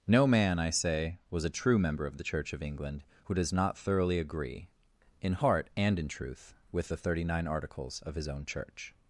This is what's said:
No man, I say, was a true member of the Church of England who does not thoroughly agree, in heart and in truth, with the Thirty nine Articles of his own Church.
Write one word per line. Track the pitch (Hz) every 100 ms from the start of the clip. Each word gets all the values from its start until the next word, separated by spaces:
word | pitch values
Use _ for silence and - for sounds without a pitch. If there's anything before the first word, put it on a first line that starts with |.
| -
No | 120
man, | 139 117 101 87
I | 82
say, | - 87 78 80 87 _
was | 87
a | 80
true | - 127 117
member | 85 76
of | 71 69
the |
Church | - 80 73
of | 71
England | 76 71 71 73 - _
who | -
does | 92 82
not | 90 95 -
thoroughly | - 98 90 87
agree, | 76 80 65 - - _ _ _ _ _
in | 92
heart | 90 143 87 - -
and | 104 92
in | 73
truth, | - 64 64 - - _
with | 87 -
the | 82
Thirty | 90 85
nine | 85 82 82
Articles | 78 73 - 64 -
of | -
his | 80 73
own | 71
Church. | 71 71 - - - _